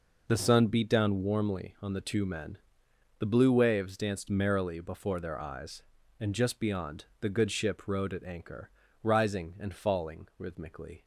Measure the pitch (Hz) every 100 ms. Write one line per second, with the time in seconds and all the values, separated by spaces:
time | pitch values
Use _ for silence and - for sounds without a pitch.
0 | _ _ - 117 - 120 113 117 107 117
1 | 104 98 95 104 104 92 92 _ 101 95
2 | - 104 95 82 76 98 _ _ _ _
3 | _ _ 110 120 131 123 120 104 95 92
4 | 104 98 - 98 101 98 90 82 85 92
5 | 104 90 82 71 73 67 71 - - _
6 | _ _ 107 101 123 - 107 98 78 85
7 | - _ 107 95 107 - 104 92 - 98
8 | 98 90 - 85 - - - _ _ _
9 | 110 110 110 98 82 92 101 - 107 95
10 | 80 82 87 _ 95 87 78 - 78 85